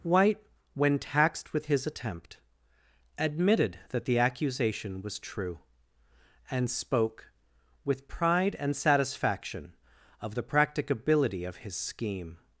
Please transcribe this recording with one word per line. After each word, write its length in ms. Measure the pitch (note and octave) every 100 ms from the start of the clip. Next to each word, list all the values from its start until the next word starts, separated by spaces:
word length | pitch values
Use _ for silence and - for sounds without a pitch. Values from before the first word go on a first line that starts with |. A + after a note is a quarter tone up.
White, 360 | E3 F3+ G3+ G#3 _ _ _
when 240 | C3+ C#3+ C#3+
taxed 560 | - D3 D#3+ - -
with 140 | D3+ D3+
his 180 | C#3
attempt, 540 | - - A#2 E2+ - - _ _ _ _ _ _ _ -
admitted 580 | D#3 D3+ F#3 G#3+ A2 E2+ -
that 160 | B2
the 120 | - A#2+
accusation 880 | B2 C3 D3 B2 A2+ - G#2 F#2+
was 160 | G2+ -
true, 400 | - - F2+ E2 _ _ _ _ _ _ _ _ -
and 220 | C3 B2
spoke 600 | - - B2 A2+ - - _ _ _ _ _
"with 220 | C#3+ C3 -
pride 480 | - E3+ F3 F#3+ -
and 180 | C#3+
satisfaction 1000 | C#3+ D#3+ C#3+ C3 - A#2+ G2 - F#2+ D2+ - _ _ _ _
of 140 | A2+
the 80 | A2+
practicability 1040 | A#2 D3 D3 - C#3 A#2 - D#3 B2+ F#2+
of 120 | F2+ F2+
his 180 | G#2
scheme." 640 | - - - A2 F#2+ E2 E2 _ _